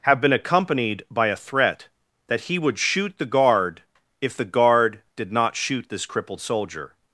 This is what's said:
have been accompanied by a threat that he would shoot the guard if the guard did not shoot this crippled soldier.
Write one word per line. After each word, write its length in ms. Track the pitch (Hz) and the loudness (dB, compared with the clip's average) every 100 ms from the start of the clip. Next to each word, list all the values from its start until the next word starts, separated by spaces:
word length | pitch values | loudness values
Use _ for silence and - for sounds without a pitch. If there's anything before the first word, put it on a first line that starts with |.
have 200 | - 135 | 4 4
been 120 | 139 | 4
accompanied 680 | 127 - 175 185 139 113 101 - | 0 2 0 0 -2 -2 -6 -6
by 160 | 113 110 | -2 -2
a 80 | |
threat 520 | 98 - 135 117 80 - _ _ _ _ | -2 -4 0 0 0 -18 _ _ _ _
that 140 | 117 | -6
he 160 | - 180 | -4 -2
would 220 | 151 104 | -2 -2
shoot 360 | - 190 202 - | -2 -2 -4 -6
the 80 | |
guard 560 | 131 135 131 107 90 82 _ _ _ _ | -2 4 4 4 0 -8 _ _ _ _
if 140 | 131 - | -8 -6
the 80 | |
guard 560 | 107 123 120 120 113 104 _ | -4 4 6 6 2 -2 _
did 160 | - 101 | -12 -4
not 240 | 113 117 | -2 -2
shoot 320 | - - 131 - | -2 -6 -6 -8
this 160 | 98 - | -10 -6
crippled 360 | 113 98 95 | -6 -6 -12
soldier. 520 | - 113 98 82 69 _ _ | -4 -4 -4 -10 -14 _ _